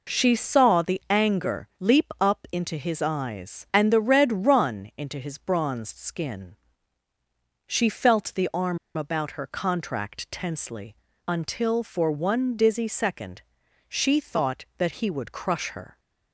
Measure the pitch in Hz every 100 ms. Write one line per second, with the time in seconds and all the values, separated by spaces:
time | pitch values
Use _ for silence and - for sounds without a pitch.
0 | - - 254 233 - 233 254 175 170 185
1 | _ 208 214 196 135 98 - _ 185 277
2 | - - 196 208 - 175 180 156 156 156
3 | 156 156 127 104 90 - - 202 214 226
4 | 214 269 285 202 214 269 143 104 101 -
5 | 143 143 139 139 - 180 147 123 110 -
6 | - - 151 98 92 - _ _ _ _
7 | _ _ _ _ _ _ _ - 233 -
8 | 247 220 - - 185 175 185 170 _ 156
9 | 147 160 151 - 135 - 190 180 - 113
10 | 104 - - - 175 160 - 113 104 -
11 | _ _ - 165 160 - 226 226 226 -
12 | 160 151 175 233 254 226 220 214 226 -
13 | 208 - 92 90 _ _ _ _ _ -
14 | - 294 - 170 135 127 - _ 175 -
15 | 214 143 120 - - 170 - - - _
16 | _ _ _